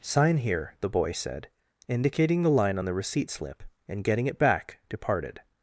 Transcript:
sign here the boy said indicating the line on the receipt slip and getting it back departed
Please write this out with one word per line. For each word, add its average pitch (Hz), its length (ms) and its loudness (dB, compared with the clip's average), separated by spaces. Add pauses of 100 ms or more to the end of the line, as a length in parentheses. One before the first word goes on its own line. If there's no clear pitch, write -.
sign 160 340 4
here 92 440 -2
the 98 80 -2
boy 87 220 2
said 67 380 -8 (380)
indicating 156 540 2
the 170 80 4
line 101 300 4
on 95 80 -2
the 92 80 -2
receipt - 360 -2
slip - 360 -10 (240)
and 101 160 -6
getting 113 220 2
it - 120 -4
back 123 400 2 (100)
departed 87 520 -4 (220)